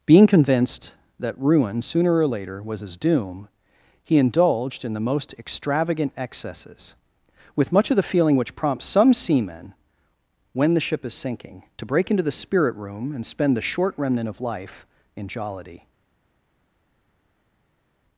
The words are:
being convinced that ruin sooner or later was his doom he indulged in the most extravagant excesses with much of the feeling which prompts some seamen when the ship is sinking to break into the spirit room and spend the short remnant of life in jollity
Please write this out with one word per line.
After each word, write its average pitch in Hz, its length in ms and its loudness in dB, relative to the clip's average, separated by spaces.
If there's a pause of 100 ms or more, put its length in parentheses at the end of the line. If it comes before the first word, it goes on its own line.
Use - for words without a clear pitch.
being 180 200 10
convinced 135 680 4 (260)
that 117 180 -6
ruin 127 460 0
sooner 170 320 0
or 160 120 2
later 98 360 -6
was 107 180 -8
his 92 160 -12
doom 104 540 -2 (560)
he 160 140 2
indulged 131 680 2
in 110 80 -4
the 107 60 -4
most 131 400 -4
extravagant 156 760 -4
excesses - 800 -12 (640)
with 143 160 0
much 190 180 4
of 269 60 2
the 190 80 2
feeling 160 320 2
which 127 200 -2
prompts 139 300 -4
some 240 280 6
seamen 98 600 -2 (800)
when 151 220 2
the 160 40 2
ship - 240 -6
is 117 120 -8
sinking 107 480 -10 (140)
to - 80 -10
break 151 280 -2
into 185 120 2
the 147 80 0
spirit - 440 -2
room 104 380 -8
and 113 120 -8
spend 143 300 0
the 110 60 -2
short 180 360 -2
remnant 123 300 -2
of 104 140 -10
life 104 440 -10 (300)
in 101 140 -10
jollity 92 560 -10 (2250)